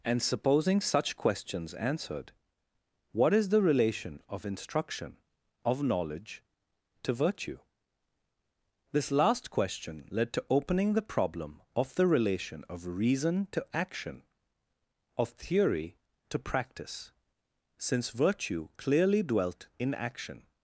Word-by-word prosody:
And 120 +1 +1
supposing 155 +11 +4
such - - +2
questions 80 -2 -2
answered, 130 - -4 0.8
what - - +4
is 215 -2 +5
the 215 +2 +6
relation 110 - +2
of - - -8
instruction, 100 -2 -4 0.5
of 125 +4 +1
knowledge, 90 - -2 0.6
to - - 0
virtue? - - -1 1.3
This 145 -1 +1
last 230 - +3
question 80 -6 -3
led 115 +1 -1
to - - -1
opening 180 +10 +3
the 220 0 +1
problem 75 -3 -3
of 130 +2 -1
the 185 0 +5
relation 110 - +1
of 90 +1 -10
reason 135 - +1
to - - -3
action, - - -4 0.9
of 120 -1 +1
theory 120 - 0 0.3
to - - -2
practice, - - -5 0.7
since 120 -1 0
virtue 115 - 0
clearly 180 +10 +4
dwelt 100 - -1
in 130 +3 -1
action. 120 -3 -7
125 Hz, 115 wpm, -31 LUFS, -, 1.3 s, the